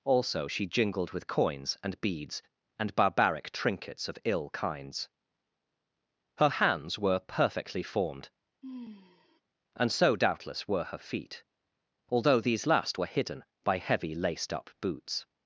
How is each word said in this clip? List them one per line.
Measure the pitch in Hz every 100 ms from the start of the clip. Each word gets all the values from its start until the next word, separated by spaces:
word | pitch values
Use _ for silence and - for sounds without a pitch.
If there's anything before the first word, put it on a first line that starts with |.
Also | 139 127 123 85 71
she | - 98
jingled | - 104 95 87
with | 87 -
coins | - 101 69 69 -
and | 101 90
beads | 104 80 71 - _ _ _ -
and | 107 101
barbaric | 98 92 104 76 -
trinkets | - 123 98 - - -
of | -
ill | 117 95 73
kinds. | - 95 73 69 - - _ _ _ _ _ _ _ _ _ _ _ _ -
Her | 147
hands | - 190 87 76 -
were | 101 92
perfectly | - - 127 - - 95
formed, | 87 107 85 69 - _ _ _ 262 254 226 202 185 175 _ _ _ _ _
and | - 117
so | - 170
doubtless | 104 110 82 - - -
were | 95
her | 80 82
feet, | - 104 - - _ _ _ _ _ _ _
although | 123 147 123
these | 113 113
last | 151 147 - -
were | 87
hidden | - 127 - - _
by | - 92
heavy | - 117 82
laced | 80 90 80 -
up | 76 - _
boots. | 98 71 - - - _